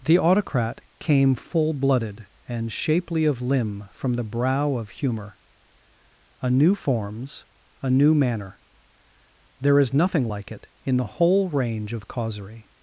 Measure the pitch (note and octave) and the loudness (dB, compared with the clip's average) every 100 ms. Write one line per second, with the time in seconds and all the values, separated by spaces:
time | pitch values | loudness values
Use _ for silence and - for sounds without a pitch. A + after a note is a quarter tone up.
0 | C3 F3 D#3+ F#3+ - B2+ A2+ - _ _ | 4 2 4 2 0 -2 -2 -6 _ _
1 | - C#3+ C3+ B2+ - E3 D#3 D3 C3+ B2+ | 0 4 4 2 -2 -2 0 0 0 0
2 | A2 G#2 G#2 _ - A#2 A2+ - - E3 | -2 -10 -18 _ -8 -6 -4 -4 0 -2
3 | F3 E3 D#3 B2 B2 C3+ A2 G2+ G#2 - | 0 0 0 0 0 0 0 -6 -12 -4
4 | C3 A#2+ A2 A#2 B2+ C3+ D3 B2+ G#2+ - | -2 -2 -2 -2 0 0 0 -2 -6 -4
5 | C3+ A2+ G#2 - _ _ _ _ _ _ | -2 -2 -8 -16 _ _ _ _ _ _
6 | _ _ _ _ B2+ B2+ D#3+ G3+ - A#2 | _ _ _ _ 0 4 4 2 -2 -2
7 | G2+ G#2+ C3+ - - _ _ _ C3+ C3 | -4 -8 -12 -14 -20 _ _ _ 0 4
8 | D3 D#3 B2+ A2 G2 - _ _ _ _ | 4 4 2 -2 -8 -16 _ _ _ _
9 | _ _ _ _ _ _ C#3 C#3+ C3 C#3 | _ _ _ _ _ _ 2 4 4 2
10 | F#3 - A#2+ G#2 - A2 - _ - B2+ | 2 0 -2 -4 -8 -14 -16 _ -2 0
11 | A2+ - F3 F#3+ F#3+ C#3+ A#2+ A2 G#2 A2+ | -2 0 2 2 0 -2 -2 -2 -4 -8
12 | - - A2+ G#2+ G2 A2+ - _ | -6 -6 -4 -6 -10 -16 -20 _